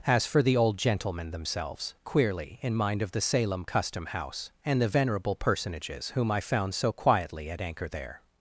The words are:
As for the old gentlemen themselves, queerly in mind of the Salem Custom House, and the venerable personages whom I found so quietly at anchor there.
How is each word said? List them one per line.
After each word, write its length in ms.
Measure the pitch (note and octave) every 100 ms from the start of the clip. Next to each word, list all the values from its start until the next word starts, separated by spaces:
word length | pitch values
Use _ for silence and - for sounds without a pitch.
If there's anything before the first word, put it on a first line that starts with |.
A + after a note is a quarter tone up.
| -
As 180 | B2
for 160 | - D3+
the 160 | B2+ B2+
old 200 | A2+ G2
gentlemen 540 | B2 G2+ G2+ E2+ E2
themselves, 600 | E2 D#2 F2 D2+ - - -
queerly 580 | - D#3 A2+ F2+ C#2+ -
in 120 | B2+
mind 260 | A2+ G2+ G#2
of 100 | G2+
the 100 | A2
Salem 440 | - C3 G#2+ F#2+
Custom 420 | F2 A2 - F2+ E2
House, 440 | F#2 C#2 - - _
and 160 | D3+ C3
the 60 | A#2
venerable 480 | C#3 C3 G2+ G2
personages 760 | G2 - G2 G2+ D#2+ - - -
whom 200 | C3+ A2+
I 100 | G#2
found 320 | - A#2+ G2
so 180 | - A#2+
quietly 580 | - C#3+ G#2 E2+ D#2 D2+
at 120 | E2+
anchor 260 | F2 E2 D#2+
there. 340 | D#2 B1+ - _ _